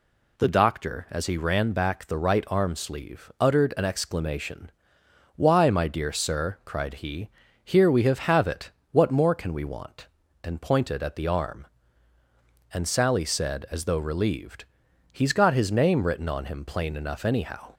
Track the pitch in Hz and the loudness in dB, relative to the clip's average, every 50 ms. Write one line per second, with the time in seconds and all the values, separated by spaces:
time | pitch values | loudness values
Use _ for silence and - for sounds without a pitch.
0 | _ _ _ _ _ _ _ _ - 131 82 95 101 113 - - - - - 71 | _ _ _ _ _ _ _ _ 0 4 6 6 4 4 2 -2 -8 -8 -8 -8
1 | - - - 82 - - 90 80 80 85 90 101 107 113 95 90 90 95 92 - | -12 -8 -6 -6 -4 -2 -4 -2 0 2 2 2 2 0 0 0 0 0 -2 -4
2 | - - 85 78 80 90 98 107 - - 95 98 98 90 80 - - - 73 73 | -6 -6 -4 0 2 2 2 2 0 0 0 0 0 0 -2 -6 -8 -10 -10 -10
3 | 64 - - - - - - _ 120 135 135 147 143 135 - - 95 95 - - | -10 -12 -16 -18 -20 -20 -4 _ 2 4 4 4 2 2 0 -2 -2 -2 -2 -4
4 | - - - 82 80 78 73 73 - - - - - - _ _ _ _ _ _ | -6 -4 -2 -2 -2 -2 -4 -4 -6 -10 -12 -14 -16 -20 _ _ _ _ _ _
5 | _ _ _ _ _ _ _ - - 156 165 180 170 143 104 87 82 78 71 80 | _ _ _ _ _ _ _ 2 2 4 6 6 4 4 4 2 0 0 -2 -4
6 | 73 73 - - - - 80 73 78 87 101 _ _ - - 76 71 73 - - | -4 -4 -4 -4 -4 -2 -2 -2 -2 -4 -6 _ _ -8 -6 -6 -6 -6 -8 -10
7 | - 76 71 82 104 - _ _ _ _ _ _ _ - - 185 190 175 135 123 | -10 -8 -8 -8 -10 -12 _ _ _ _ _ _ _ 2 4 6 6 8 6 6
8 | 110 131 131 - - - 165 165 120 85 69 - - - _ _ _ _ - 131 | 4 4 0 0 0 2 2 4 2 2 -4 -6 -10 -20 _ _ _ _ 4 4
9 | 123 - 131 139 156 170 175 - - 90 80 73 73 71 67 55 - - _ - | 4 6 4 2 4 2 2 0 -4 -4 -4 -4 -4 -4 -6 -10 -12 -14 _ -20
10 | - _ _ _ _ _ _ _ - 85 85 80 - - 135 135 123 - 73 69 | -20 _ _ _ _ _ _ _ -8 -8 -8 -8 -2 0 0 0 0 -2 -4 -4
11 | 73 71 - - 78 82 87 87 73 - - - - _ _ _ _ _ _ _ | -4 -6 -6 -4 -2 0 0 0 -2 -4 -8 -16 -20 _ _ _ _ _ _ _
12 | _ _ _ _ _ _ _ _ _ _ _ _ _ _ - 92 85 - - - | _ _ _ _ _ _ _ _ _ _ _ _ _ _ -6 -4 -4 -2 0 0
13 | 123 131 127 98 80 - - - - 69 69 71 - - - 82 82 - 85 78 | 2 2 2 0 -2 -2 -2 -2 -2 -2 -4 -6 -8 -8 -8 -4 -2 -2 -2 -2
14 | 76 78 76 85 107 110 82 67 - - - - - _ _ _ _ _ _ _ | -2 -4 -2 0 0 0 -2 -4 -8 -14 -18 -20 -20 _ _ _ _ _ _ _
15 | _ _ _ - 135 135 - - 202 185 135 131 107 95 104 117 139 175 185 135 | _ _ _ -2 0 0 4 4 4 4 4 2 2 2 2 2 4 4 4 2
16 | 92 85 78 - 82 82 71 69 69 71 76 71 71 - - - 85 78 73 73 | 2 0 0 -2 -4 -4 -4 -4 -6 -8 -10 -10 -10 -8 -6 -4 -4 -4 -4 -6
17 | 73 73 73 - - 107 127 120 85 - - - - - - | -6 -6 -8 -2 -2 0 0 0 -2 -6 -10 -14 -14 -20 -20